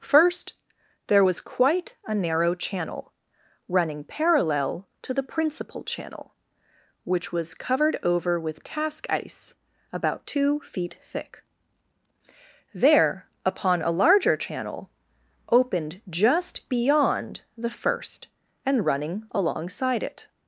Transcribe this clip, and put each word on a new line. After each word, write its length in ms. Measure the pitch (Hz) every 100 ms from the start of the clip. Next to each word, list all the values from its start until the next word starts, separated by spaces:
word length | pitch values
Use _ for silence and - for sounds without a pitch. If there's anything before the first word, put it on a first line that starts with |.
First 520 | - 285 349 - - _ _ _ _ _ -
there 160 | 202
was 200 | 190 180
quite 560 | - - 262 349 339 _ 392
a 80 |
narrow 400 | 214 170 165 170
channel, 580 | 175 - 185 156 - - _ _ _ _ _ -
running 380 | 180 165 151
parallel 840 | 147 - 320 320 165 147 139 165 - _
to 120 | -
the 80 | 262
principal 600 | 269 - 320 - - -
channel, 520 | - - - - - _ _ _ _ _ _ _
which 280 | - 180 -
was 220 | 175 160
covered 440 | - - 262 302 302
over 380 | 175 175 175 175
with 240 | 160 156
task 420 | - - 311 - -
ice 460 | 156 - - - - _ _ _
about 340 | 175 165 - -
two 340 | 285 285 294
feet 380 | - - 175 -
thick. 420 | _ 151 - - _ _ _ _ _ _ _ _ _ _ - _ _
There 540 | 185 254 277 151 185 _ _ -
upon 360 | - 185 175
a 100 | 165
larger 440 | 170 247 392 220 156
channel 540 | - 147 107 82 - _ _ _ _ _ -
opened 520 | 240 254 180 151 180 -
just 580 | 165 220 330 - - _
beyond 760 | 240 240 302 220 107 110 - _ -
the 140 | 233
first 580 | - 175 92 - - - _ _ _ -
and 200 | 269 151
running 400 | 139 151 196 220
alongside 720 | - 170 - 175 - 262 240
it. 260 | - - - _